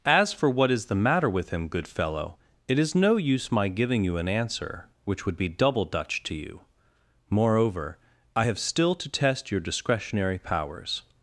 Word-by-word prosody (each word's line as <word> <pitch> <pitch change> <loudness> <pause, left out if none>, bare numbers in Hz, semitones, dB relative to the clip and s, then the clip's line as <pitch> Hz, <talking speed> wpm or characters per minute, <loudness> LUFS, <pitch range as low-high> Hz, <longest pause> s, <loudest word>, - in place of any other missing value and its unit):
As 205 +1 +6
for 160 -8 +2
what 130 0 +3
is 120 -5 0
the - - -2
matter 160 - +3
with 90 -1 -3
him, 80 -2 -4
good 75 - -5
fellow, 80 -1 -4 0.3
it 130 +2 +2
is 155 +1 +1
no 205 +5 +6
use 135 - 0
my 105 -4 +2
giving 120 +3 0
you 90 -2 -1
an 85 +1 -3
answer 115 +4 -3 0.2
which 100 -2 -4
would 95 -5 -3
be 95 -2 -1
double 130 +9 +2
Dutch - - -4
to - - -5
you; 75 -1 -10 0.7
moreover, 110 -2 +2 0.4
I 115 - +3
have 115 -4 0
still 170 +2 +2
to 165 -4 -8
test 135 -2 0
your 100 -2 0
discretionary 95 +1 -1
powers. 80 -5 -4
110 Hz, 185 wpm, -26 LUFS, 95-135 Hz, 0.7 s, As